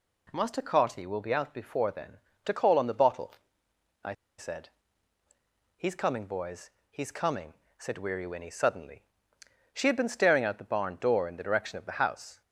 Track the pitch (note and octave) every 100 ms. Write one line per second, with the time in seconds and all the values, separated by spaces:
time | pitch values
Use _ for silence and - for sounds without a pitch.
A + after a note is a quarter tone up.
0 | _ _ - D#3 A3+ - - D#3 A#2+ -
1 | F2+ G#2 A2 C3+ C#3+ A#2+ - C3+ G#2+ F2+
2 | C#2+ F#2 _ _ - G3+ G#3+ D#3 B2 A2
3 | C3+ - - - _ _ _ _ _ _
4 | G2+ G2+ _ - - E2 - _ _ _
5 | _ _ _ _ _ _ _ _ F#3 F#3
6 | F#3 A#2+ G2+ F#2+ F2 F2+ - _ _ -
7 | C#3 - E3+ A#2+ D#2+ - _ _ - A2+
8 | G2 F#2+ F2+ F2 E2+ - B2+ F#2+ C#2+ C#2+
9 | _ _ _ _ - _ _ - C4+ B3+
10 | A#3 - F#3 D3 A2+ G2+ G2 G#2+ F#2+ F2+
11 | B2 A2 F2 F2 F#2 G#2+ - - - -
12 | B2 - - - _